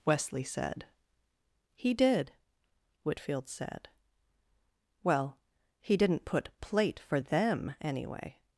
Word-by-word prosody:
Wesley 150 -3 +2
said - - -4 0.9
He 250 -1 +1
did. 260 +1 +4 0.7
Whitfield 135 -2 -3
said: - - -8 1.1
"Well, 135 0 +2 0.4
He 205 -3 +3
didn't 190 -6 +4
put - - -1
plate 210 -4 +1
for 145 - 0
them, 170 - +1
anyway." 145 -4 -6
155 Hz, 100 wpm, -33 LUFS, 135-215 Hz, 1.1 s, did